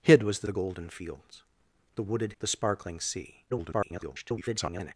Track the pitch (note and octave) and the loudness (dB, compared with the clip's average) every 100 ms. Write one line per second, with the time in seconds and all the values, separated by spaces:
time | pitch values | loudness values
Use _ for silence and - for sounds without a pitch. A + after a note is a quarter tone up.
0 | - D3 G#2 G2+ G#2+ F#2+ F#2 F2+ E2+ - | 10 8 8 -2 -4 -2 -4 -6 -12 -10
1 | E2+ D2 - - _ _ _ _ _ - | -10 -12 -18 -20 _ _ _ _ _ -8
2 | G2+ A2 A2 - A2 - A2 G2 F#2 E2 | -2 -2 -2 -4 -6 0 0 0 -4 -6
3 | - F#2+ - - _ B2+ E2+ A2 G2 - | -6 -6 -10 -20 _ -4 0 0 0 -4
4 | D#2 C2+ - A2 - A2 - F2 D#2 | -10 -12 -6 -4 -2 -2 -2 -4 -8